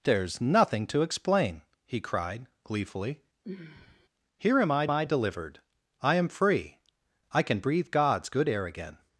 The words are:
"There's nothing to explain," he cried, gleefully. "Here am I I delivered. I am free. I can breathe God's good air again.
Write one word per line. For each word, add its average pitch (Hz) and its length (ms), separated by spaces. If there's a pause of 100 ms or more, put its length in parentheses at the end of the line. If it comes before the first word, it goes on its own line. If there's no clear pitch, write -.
"There's 98 380
nothing 127 460
to 143 160
explain," 165 580 (240)
he 113 160
cried, 98 460 (160)
gleefully. 104 580 (1160)
"Here 254 220
am 175 120
I 147 180
I 151 140
delivered. 104 560 (420)
I 151 160
am 175 120
free. 135 520 (500)
I 120 100
can 110 180
breathe 151 300
God's 139 400
good 143 220
air 101 180
again. 82 300 (240)